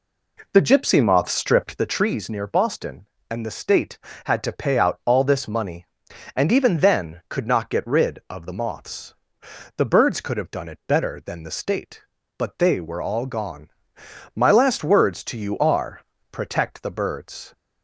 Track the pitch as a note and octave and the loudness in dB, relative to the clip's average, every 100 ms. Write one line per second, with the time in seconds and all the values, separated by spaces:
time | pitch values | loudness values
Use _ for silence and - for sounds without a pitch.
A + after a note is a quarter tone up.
0 | _ _ _ _ - G3 C#3+ C#4 - E3 | _ _ _ _ 0 2 4 2 4 4
1 | A2 F#2 - - - A2 - - A2 - | 6 4 2 -6 2 2 2 -4 -4 0
2 | G#3+ C3 - G#2+ G2+ F3+ A3 - D2+ C2 | 0 -2 -4 -6 -2 0 0 -4 -10 -10
3 | G2 _ _ A#2 A2 - - G3 G#2 - | -20 _ _ -6 -6 -8 2 2 2 -12
4 | - - - A#2+ - - D3 B2+ F2+ - | -20 -14 -2 -2 -2 -4 -2 2 2 2
5 | - B2+ C3+ C#3 - A2 G2+ E2+ _ _ | 2 2 4 0 0 -4 -4 -10 _ _
6 | _ - - - D3+ B3+ C4 E3 F#3 C3+ | _ -20 -8 -2 2 4 4 4 4 4
7 | E2 E2+ _ - A2 B2 A2+ G#2+ A2+ D3 | -2 -12 _ -6 0 0 2 -4 0 0
8 | G#2 D2 _ F#2 E2+ F#2 A#2 D#2 - - | 0 -2 _ -12 -8 -6 -6 -8 -12 -16
9 | - _ _ _ - - - - B2 F3+ | -16 _ _ _ -20 -20 -16 -4 2 4
10 | C#4 F3+ - A2 F#2 F#2+ E2 D#2 - D3+ | 4 0 -4 -6 -6 -8 -10 -14 -2 0
11 | G#2 D2 E2+ E2+ D#2+ - - G3 - - | 0 -8 -10 -10 -10 -8 -4 -4 -6 -20
12 | _ _ _ _ A2+ - F3 A2+ D#2+ E2+ | _ _ _ _ -8 2 2 2 -4 -6
13 | D#2+ A2 C3 A2+ G2+ D2 D2+ _ _ - | -4 -4 -4 -6 -6 -10 -18 _ _ -20
14 | - - - - B2 G#3 C4+ - D3+ F#3+ | -20 -20 -14 2 6 6 4 0 2 4
15 | G#2+ F#2 - A#2 G2+ G2+ D#3 F#2 A#1 - | 4 0 -10 -6 -6 0 0 0 -2 -12
16 | _ _ _ - G#2 - B2 - - - | _ _ _ -8 -4 -2 -2 -6 -8 -4
17 | G2+ C#2+ - - - _ _ _ | -4 -4 -10 -18 -18 _ _ _